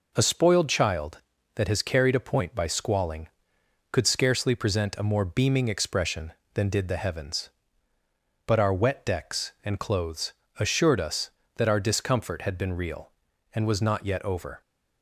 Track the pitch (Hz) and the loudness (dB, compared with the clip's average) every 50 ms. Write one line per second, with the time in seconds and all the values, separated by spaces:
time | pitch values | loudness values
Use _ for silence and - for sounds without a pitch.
0 | _ _ _ - 113 - - _ 165 175 180 180 165 123 - - 131 107 92 82 | _ _ _ 2 2 2 2 _ 6 6 6 6 4 2 2 2 2 2 2 -2
1 | 73 78 - - _ _ _ _ _ _ _ - 107 104 107 - - - - 131 | -4 -8 -12 -16 _ _ _ _ _ _ _ -2 0 0 0 -2 0 2 2 4
2 | 127 131 127 123 - - - 135 92 82 - - 85 80 - - - - 104 95 | 4 4 2 0 -2 0 -2 -2 -2 -2 -4 -4 -4 -2 -4 -6 -2 -2 -2 -2
3 | 92 82 78 80 82 - _ _ _ _ _ _ _ _ _ _ _ _ - 135 | -2 -4 -6 -10 -12 -16 _ _ _ _ _ _ _ _ _ _ _ _ -2 0
4 | 104 - - - 135 127 127 - - 135 123 - - 110 92 107 104 101 - - | 0 2 0 2 2 2 2 2 0 0 -2 0 0 0 0 0 0 -2 -2 -2
5 | 104 104 104 104 101 87 - 127 131 135 135 131 127 113 101 - - - - 98 | -2 0 2 0 0 0 0 2 2 2 2 2 0 -2 -2 -4 -6 -2 0 -2
6 | 82 - - 82 80 82 - _ _ _ _ - 104 101 92 101 92 87 92 87 | -2 -2 -4 -8 -10 -12 -14 _ _ _ _ -2 0 2 0 0 -2 -2 -4 -4
7 | - 98 82 82 73 73 78 - - - _ _ _ _ _ _ _ _ _ _ | -4 -4 -4 -6 -10 -8 -8 -8 -10 -10 _ _ _ _ _ _ _ _ _ _
8 | _ _ _ _ _ _ _ _ _ - 113 110 104 98 98 92 110 131 139 - | _ _ _ _ _ _ _ _ _ 2 2 4 4 2 2 2 2 0 0 -2
9 | _ - 92 82 - _ - - - - _ _ _ 104 101 95 - - 107 92 | _ -4 -4 -4 -4 _ -8 -8 -8 -8 _ _ _ -6 -6 -6 -2 -2 -2 -2
10 | 85 82 80 - - - - _ _ _ _ - 107 - - - 170 160 135 98 | -2 -4 -6 -8 -10 -10 -10 _ _ _ _ -4 -2 -2 0 2 4 4 4 2
11 | 80 76 - - - - _ _ _ _ _ - 117 110 104 104 95 110 101 - | 0 -4 -4 -6 -8 -8 _ _ _ _ _ 0 2 2 2 2 2 0 -2 -2
12 | - - 131 117 - - 87 80 - - 92 87 98 95 90 87 87 82 73 76 | 0 0 0 0 0 -6 -10 -6 -6 -6 -4 -2 -4 -4 -2 -4 -4 -6 -6 -10
13 | - _ _ _ _ _ _ _ _ _ - 113 110 110 107 92 110 107 107 104 | -12 _ _ _ _ _ _ _ _ _ -4 -2 0 0 0 2 2 0 0 0
14 | - 98 92 90 - 101 92 85 - 71 - - _ _ _ _ _ _ _ _ | -2 -4 -4 -2 -2 -4 -4 -4 -6 -10 -14 -14 _ _ _ _ _ _ _ _